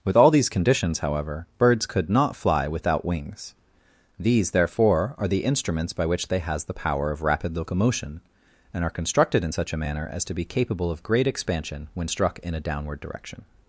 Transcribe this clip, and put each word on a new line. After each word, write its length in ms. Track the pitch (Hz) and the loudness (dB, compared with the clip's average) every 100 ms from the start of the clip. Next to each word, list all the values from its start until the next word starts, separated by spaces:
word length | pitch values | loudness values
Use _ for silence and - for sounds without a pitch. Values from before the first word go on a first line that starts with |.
With 140 | - 104 | 4 8
all 140 | 143 | 8
these 180 | 151 120 | 8 2
conditions, 500 | 98 87 135 85 78 | 2 2 2 0 -2
however, 460 | 76 73 76 76 - _ | -2 -2 -4 -8 -10 _
birds 260 | 123 117 | 4 4
could 240 | - 101 85 | 0 -2 2
not 260 | 113 143 | 2 2
fly 320 | - 95 76 71 | 0 2 2 0
without 380 | 78 - 78 | -2 0 0
wings. 480 | 87 85 73 101 - _ _ _ _ _ _ - | 0 -4 -6 -14 -18 _ _ _ _ _ _ -4
These, 320 | 92 120 92 | 2 2 2
therefore, 680 | 92 85 - 110 82 104 - | 2 2 4 4 4 0 -4
are 100 | 98 | -2
the 160 | 98 | 0
instruments 480 | 127 139 - 82 82 | 0 -2 -2 -2 -4
by 140 | - 82 | -2 0
which 220 | 87 - | -2 -2
they 100 | 92 | -4
has 260 | 82 78 | -2 -6
the 160 | - - | -6 -6
power 320 | 80 71 76 | -2 -2 -2
of 100 | 76 | -2
rapid 320 | 78 76 87 | 0 0 -2
locomotion, 680 | 82 78 90 117 120 71 80 _ _ _ _ _ | -6 -4 0 2 0 -8 -12 _ _ _ _ _
and 100 | 90 | -4
are 140 | 85 - | -4 -4
constructed 480 | 82 - - 117 | -2 2 2 2
in 80 | 85 | 0
such 240 | 82 85 | -4 -4
a 100 | 80 | -4
manner 240 | 73 76 - | -4 -4 -6
as 160 | - | -8
to 100 | - | -6
be 100 | 87 | -6
capable 460 | 85 131 123 90 87 | -4 -4 -2 -2 -2
of 120 | 80 | -4
great 240 | - 117 135 | 0 0 0
expansion 600 | - - 82 - 73 76 | -2 -4 -4 -6 -12 -10
when 140 | 90 82 | -6 -6
struck 340 | - 92 - | 0 -2 -2
in 140 | 87 | -6
a 120 | 80 78 | -6 -4
downward 320 | 73 73 73 | -6 -6 -8
direction. 460 | - - - - - _ | -10 -12 -14 -18 -20 _